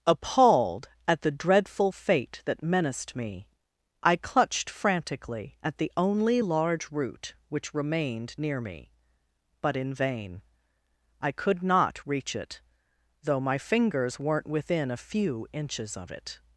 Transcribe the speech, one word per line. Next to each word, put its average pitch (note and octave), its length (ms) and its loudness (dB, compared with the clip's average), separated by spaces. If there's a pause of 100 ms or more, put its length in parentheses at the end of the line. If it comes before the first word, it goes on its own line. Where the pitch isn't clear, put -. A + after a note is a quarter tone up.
Appalled C3 800 4 (180)
at E3+ 140 2
the D#3+ 100 2
dreadful F#3+ 600 4
fate - 540 -2
that - 180 -2
menaced E3 520 -2
me, G2+ 320 -8 (540)
I F3 140 4
clutched - 540 0
frantically C#3+ 920 -4
at D3+ 160 -4
the - 200 -2
only G#3+ 440 2
large E3 520 0
root C#3+ 420 -6 (160)
which - 240 -6
remained D3 640 -4
near D3 240 -4
me, E2+ 300 -12 (680)
but C#3+ 160 0
in C3+ 180 -4
vain; A2+ 480 -4 (800)
I C#3+ 120 -2
could F#3 320 -2
not F#3 420 2
reach C#3 300 -4
it, - 260 -8 (600)
though C#3 160 0
my C3+ 180 0
fingers F3 640 0
weren't D3+ 280 -2
within D3+ 440 -2
a A#2+ 60 -4
few D#3+ 540 -4
inches C3+ 460 -8
of F2+ 140 -12
it. - 280 -14 (160)